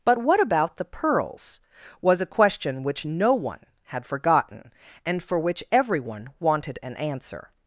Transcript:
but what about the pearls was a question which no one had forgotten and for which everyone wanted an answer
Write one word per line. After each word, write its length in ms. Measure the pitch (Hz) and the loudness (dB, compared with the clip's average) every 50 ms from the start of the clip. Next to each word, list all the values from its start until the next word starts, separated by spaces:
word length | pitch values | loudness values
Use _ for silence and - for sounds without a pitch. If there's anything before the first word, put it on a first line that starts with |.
| _ | _
but 160 | 233 247 | 2 2
what 220 | 240 233 277 349 427 | 2 4 2 4 4
about 380 | 370 226 175 156 156 170 _ | 4 2 2 2 2 0 _
the 80 | - 180 | -10 -10
pearls 720 | _ - - - 320 269 165 95 - - - - - - - _ _ _ - - - - _ | _ -8 -4 0 2 2 2 0 -2 -6 -8 -8 -8 -8 -12 _ _ _ -20 -20 -20 -18 _
was 220 | - 185 185 175 | 2 2 4 4
a 140 | 190 - - | 0 -4 4
question 480 | - 214 202 - - - 147 131 131 131 | 4 4 4 4 0 -4 -4 -4 -2 -4
which 200 | 143 139 - - | -4 -4 -4 -6
no 300 | 151 156 170 196 240 269 | -6 -2 0 2 2 2
one 260 | 233 147 117 80 - - _ _ _ _ | 2 0 -6 -8 -10 -18 _ _ _ _
had 220 | - - 123 113 | -10 -10 -10 -6
forgotten 680 | - 143 139 139 165 160 143 - _ 101 104 - - _ _ - - - - _ | -6 -8 -2 2 4 4 4 2 _ -14 -20 -20 -20 _ _ -20 -20 -20 -10 _
and 200 | 170 180 180 - | -4 -4 -4 -4
for 160 | - 185 165 | -2 -2 0
which 240 | 156 175 170 - - _ | 0 0 -2 -2 -2 _
everyone 560 | - 254 269 240 196 147 120 113 110 104 107 135 - _ | 2 2 2 2 -2 -2 -2 -6 -10 -12 -12 -16 -14 _
wanted 400 | 170 160 151 151 147 156 - - - | 0 0 2 0 -2 -8 -10 -10 -12
an 120 | 127 120 - | -12 -8 -6
answer 520 | 147 151 139 - - - - 67 - _ _ _ _ | -6 -6 -6 -6 -8 -8 -10 -10 -14 _ _ _ _